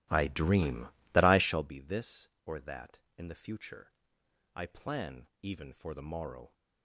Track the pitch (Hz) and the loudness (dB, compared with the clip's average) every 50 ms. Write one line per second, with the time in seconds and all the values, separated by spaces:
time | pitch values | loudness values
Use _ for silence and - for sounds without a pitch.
0 | _ _ - 76 73 67 65 - 80 85 101 98 82 71 62 58 60 - _ _ | _ _ 2 2 2 2 0 0 2 4 4 4 4 2 -2 -4 -10 -14 _ _
1 | _ _ - 87 87 90 95 95 - - - 80 76 71 69 67 67 71 95 110 | _ _ 4 8 8 10 8 8 6 2 0 -2 -4 -4 -12 -16 -8 -6 -6 -6
2 | 117 - - - - _ _ _ _ 87 80 73 71 71 69 64 62 - - - | -6 -8 -12 -14 -14 _ _ _ _ -10 -10 -8 -8 -10 -12 -12 -12 -16 -20 -20
3 | _ _ _ - 85 85 82 - - - 110 107 - - - - - _ _ _ | _ _ _ -14 -12 -12 -12 -12 -10 -10 -10 -10 -12 -16 -16 -18 -18 _ _ _
4 | _ _ _ _ _ _ _ _ _ _ _ - 90 - - - - - 147 139 | _ _ _ _ _ _ _ _ _ _ _ -10 -10 -10 -10 -12 -8 -6 -4 -4
5 | 98 71 65 62 65 _ _ _ - 101 95 76 76 67 64 _ - 82 76 69 | -6 -8 -10 -14 -18 _ _ _ -8 -8 -8 -8 -10 -14 -14 _ -10 -10 -8 -8
6 | 71 78 82 82 80 69 62 64 60 - _ _ _ _ _ _ | -8 -8 -6 -6 -6 -8 -10 -12 -16 -20 _ _ _ _ _ _